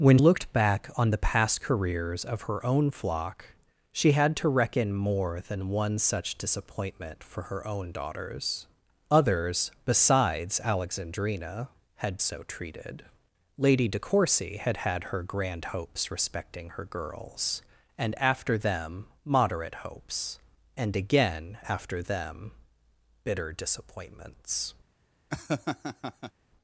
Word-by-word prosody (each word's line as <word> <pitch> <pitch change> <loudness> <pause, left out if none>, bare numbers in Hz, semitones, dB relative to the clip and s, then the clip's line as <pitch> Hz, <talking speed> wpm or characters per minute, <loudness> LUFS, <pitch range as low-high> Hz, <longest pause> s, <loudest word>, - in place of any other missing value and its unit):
When 135 -2 +11
looked 165 +7 +7
back 105 -3 +3
on 115 -3 +3
the 105 - +1
past 110 +5 +3
careers 90 - -1
of 115 -3 -6
her 105 +2 -3
own 140 +3 +4
flock, 80 -11 -5 0.4
she 155 -3 +5
had 150 +1 +4
to 160 - +2
reckon 120 -4 +2
more 100 -3 -1
than 95 0 -6
one 105 +1 0
such - - +1
disappointment 90 -5 -4
for - - -10
her 95 - -7
own 100 -5 -6
daughters. - - -5 0.5
Others 90 - +4
besides 90 +5 +5
Alexandrina 100 +1 -3 0.3
had 95 -2 -4
so - - -1
treated. 80 -3 -10 0.5
Lady 135 -3 +5
De 100 0 -3
Courcy 200 -3 +3
had - - -2
had 90 +1 -2
her 95 -3 -4
grand 95 -3 -4
hopes 85 -3 -4
respecting 85 -1 -4
her - - -9
girls, - - -4 0.4
and 110 -2 -1
after 130 -3 +2
them 95 -3 -3 0.2
moderate 120 - +2
hopes, - - -5 0.4
and 110 -5 -2
again 100 - +2
after 90 -3 -4
them 90 -4 -6 0.7
bitter - - -3
disappointments. - - -5
100 Hz, 115 wpm, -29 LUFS, 90-120 Hz, 0.7 s, When